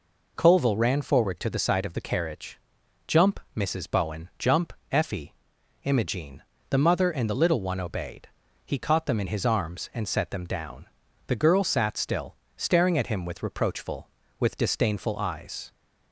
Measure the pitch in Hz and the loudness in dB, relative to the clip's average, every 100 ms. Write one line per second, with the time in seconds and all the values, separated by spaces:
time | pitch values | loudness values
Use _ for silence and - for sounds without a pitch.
0 | _ _ _ - 170 185 123 104 117 139 | _ _ _ 4 6 6 4 2 2 0
1 | - 135 104 90 113 101 - 95 95 - | 2 2 2 -2 -4 -2 0 0 0 -6
2 | - 95 82 78 - - _ _ _ _ | -2 -2 -2 -8 -14 -16 _ _ _ _
3 | - 156 196 - - - 98 92 - 98 | 0 4 4 0 -8 -4 -2 -4 0 0
4 | 80 80 82 _ 123 151 170 - _ 139 | 0 -4 -12 _ 2 2 0 -10 _ -2
5 | 160 87 73 _ _ _ _ _ 139 135 | 0 -6 -8 _ _ _ _ _ 0 0
6 | 95 95 73 65 _ _ _ 135 156 180 | 0 -4 -8 -14 _ _ _ 2 4 4
7 | 185 139 110 110 170 135 92 92 87 92 | 0 0 -2 2 2 2 0 -2 -4 -4
8 | 69 - - _ _ _ - 139 - 160 | -8 -12 -20 _ _ _ -6 -6 0 0
9 | - 110 95 101 120 110 82 87 - 117 | 2 -2 0 0 2 0 -2 -8 -8 -6
10 | 107 - 87 95 90 87 78 64 - _ | -2 -2 -2 -6 -4 -6 -6 -12 -16 _
11 | _ _ - 117 156 190 190 127 107 - | _ _ -6 2 4 4 2 0 0 -2
12 | - 90 69 _ _ - - 170 180 165 | -4 -4 -4 _ _ -10 2 4 4 2
13 | 113 101 87 85 107 - 104 - - 69 | 0 -2 -2 -4 -6 -2 -2 -2 -6 -8
14 | - _ _ _ 120 - 113 - 110 104 | -10 _ _ _ -2 0 -2 2 0 0
15 | 117 104 98 78 82 - - _ _ _ | -2 -2 -4 -6 -12 -14 -14 _ _ _
16 | _ | _